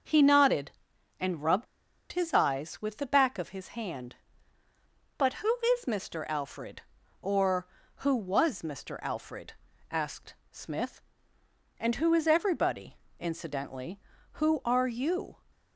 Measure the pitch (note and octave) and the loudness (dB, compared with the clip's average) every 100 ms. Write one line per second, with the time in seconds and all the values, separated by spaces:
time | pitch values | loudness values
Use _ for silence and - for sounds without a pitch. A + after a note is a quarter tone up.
0 | - D#4 C#4+ C#4+ C#4 D#3 C#3+ _ _ _ | 4 6 8 8 6 4 -2 _ _ _
1 | _ _ F#3 D#3+ D3+ F#3 - _ _ _ | _ _ -4 0 2 2 0 _ _ _
2 | _ - E4+ G3+ D3+ C3+ D#3+ - G#3+ - | _ -4 0 2 2 0 -6 -6 -8 -6
3 | C4 C#4+ B3+ A3 E3 F#3+ - A#3+ G#3+ C#3 | 0 2 2 0 -6 -8 -10 -8 -6 -6
4 | B2 - _ _ _ _ _ _ _ _ | -10 -14 _ _ _ _ _ _ _ _
5 | _ _ C4 - G#4 A#4+ A#4 B4 - G#3 | _ _ 0 2 0 2 2 2 0 -4
6 | - E3 - D3+ C#3 - A2+ - - _ | -4 -8 -4 -4 -4 -8 -10 -12 -20 _
7 | _ _ F#3+ G3+ F#3+ F#3 - _ _ _ | _ _ -2 2 2 0 -4 _ _ _
8 | C#4 B3+ F#3 G3 D#4 F#3 D#3+ C#3 - C#3+ | 0 0 2 2 2 0 -6 -8 -8 -8
9 | C#3 A#2 - A2 E2+ - - _ - D#3+ | -4 -6 -6 -12 -12 -18 -20 _ -6 -4
10 | D3 - - - _ - - D3+ B3+ - | -4 -8 -18 -20 _ -16 -6 -4 -4 -6
11 | _ _ _ _ _ _ _ _ A#3 A3+ | _ _ _ _ _ _ _ _ -4 0
12 | E4 E4 D#4+ E4 G4 C#4+ D3+ A#2+ G2 - | 2 2 4 2 2 0 0 -2 -12 -18
13 | - - E3+ E3 D#3 C#3 C3+ C3 C3 G3 | -20 -6 -6 -4 -4 -6 -6 -8 -8 -10
14 | - - - - D#4 D#4+ - B3 B3+ A#3 | -16 -20 -20 -2 0 0 0 0 0 -2
15 | C#4+ F4+ - - _ _ _ | -2 -2 -4 -16 _ _ _